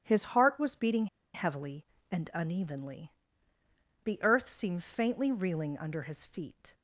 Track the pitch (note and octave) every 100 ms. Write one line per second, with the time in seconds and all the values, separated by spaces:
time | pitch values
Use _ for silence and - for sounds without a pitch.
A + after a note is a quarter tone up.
0 | - G#3+ - A#3+ C4+ C#4 D4 - A3+ A#3
1 | A3 _ _ - F3 C#3 C#3+ C#3+ _ _
2 | _ F3+ D#3 E3 D#3+ F3+ E3+ C#3 C#3 C3+
3 | D#3+ _ _ _ _ _ _ _ _ _
4 | - G#3 G#3+ B3 - - G3+ F3 - -
5 | A3+ A#3 C4+ A#3 F#3 D#3+ D3+ C#3+ D#3+ D#3
6 | C#3 D3 - - D3 - - -